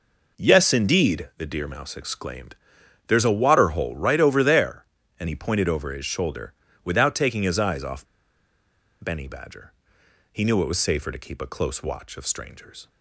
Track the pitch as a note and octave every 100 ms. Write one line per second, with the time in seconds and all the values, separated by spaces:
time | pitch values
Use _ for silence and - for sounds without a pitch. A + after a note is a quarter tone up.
0 | _ _ _ - - F#3 - B2 G2+ F#3
1 | C3+ D#2 - _ D#2 D2+ C#2+ C#2 C#2 -
2 | - - C#2 B1+ A1 - _ _ _ _
3 | - A2+ A2+ G#2 C3 D3+ F#2 D#2 B1 C2+
4 | G#2 D3+ D3 C3+ C3+ D#3 F#2 - _ _
5 | _ _ E2+ D2 - G#2+ E2+ D#2+ C#2 C#2
6 | C#2+ - E2+ B1+ A1 _ _ _ F2 F2+
7 | C#3 - C#3 G#2+ F#2+ F2 G2+ C#2+ C2+ C2+
8 | - _ _ _ _ _ _ _ _ _
9 | - D#2+ C2+ C2 A#1+ G#1 - _ _ _
10 | _ _ _ - G#2+ G#2+ C#2+ - - D2+
11 | - C2 - - C2 - D2+ - D2+ C2
12 | - - - - G#1+ - - - - _